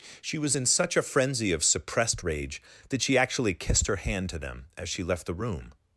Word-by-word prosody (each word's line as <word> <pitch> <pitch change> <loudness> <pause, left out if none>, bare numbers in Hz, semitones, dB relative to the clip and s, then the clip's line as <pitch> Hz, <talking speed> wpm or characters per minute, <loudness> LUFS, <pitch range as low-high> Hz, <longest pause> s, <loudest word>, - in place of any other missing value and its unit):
She 155 - -5
was 150 -2 +1
in 135 -3 -2
such 175 +8 +4
a - - +5
frenzy 130 -8 0
of 80 -1 -1
suppressed - - +2
rage 75 0 -6 0.3
that 135 - -3
she 135 -1 +4
actually 130 -5 +1
kissed - - +1
her - - 0
hand 95 -4 -4
to 85 - -8
them 65 -1 -12
as 85 - -9
she 95 +3 -4
left 90 -2 -3
the 90 - -5
room! 85 - -7
95 Hz, 220 wpm, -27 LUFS, 80-130 Hz, 0.3 s, a